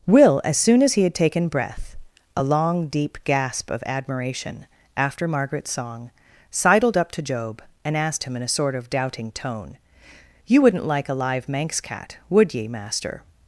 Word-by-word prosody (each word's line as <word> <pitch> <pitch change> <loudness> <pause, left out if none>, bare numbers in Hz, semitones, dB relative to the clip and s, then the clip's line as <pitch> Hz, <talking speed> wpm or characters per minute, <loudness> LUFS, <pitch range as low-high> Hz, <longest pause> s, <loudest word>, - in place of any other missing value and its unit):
Will, 250 - +8
as 155 -2 0
soon 235 +3 +6
as 280 -2 +5
he 205 - +3
had 180 -2 +1
taken 170 0 +1
breath 145 -4 -5 0.4
(a - - 0
long, 160 +4 +1
deep 145 +1 -4
gasp 135 -3 -1
of 115 - -6
admiration) 130 -1 -6 0.3
after 140 +5 -1
Margaret's 145 -1 -4
song, 120 -2 -7 0.4
sidled 220 0 +4
up 170 -1 0
to - - -7
Job, 115 -6 -6 0.2
and 150 +1 -2
asked 155 0 -1
him 130 -3 -8
in 120 - -6
a 125 - -7
sort 140 +2 0
of 125 -2 -8
doubting 130 -4 -4
tone, 110 -4 -9 0.7
"You 275 +5 +6
wouldn't 240 -9 +5
like 145 -2 -2
a - - -1
live 130 0 -3
Manx 145 +3 -2
cat, - - -11
would 200 -6 +5
ye, 110 -2 -5
master?" 110 -2 -6
140 Hz, 180 wpm, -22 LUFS, 130-165 Hz, 0.7 s, Will